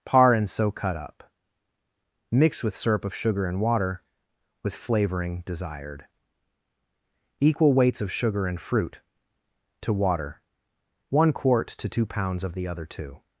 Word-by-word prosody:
Par 130 -1 +8
and 110 -3 +1
so 105 +2 +1
cut 95 -3 -3
up. 75 -1 -13 1.0
Mix 145 +5 +4
with 110 -4 -2
syrup 105 -3 +1
of 100 - -5
sugar 100 -4 0
and 90 +2 -3
water; 95 -5 0 0.6
with - - -3
flavoring 90 -6 -2
desired. 75 -5 -8 1.3
Equal 150 0 +5
weights 125 -3 +4
of 100 -3 -3
sugar 100 -3 0
and 90 -1 -4
fruit, - - -2 0.8
to - - -2
water; 90 -8 -1 0.7
one 155 +2 +5
quart 125 -5 +2
to 105 - -6
two 115 +4 0
pounds 95 -4 -4
of 95 -3 -4
the 90 0 -5
other 85 -2 -7
two. 70 -3 -11
100 Hz, 145 wpm, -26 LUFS, 90-115 Hz, 1.3 s, Par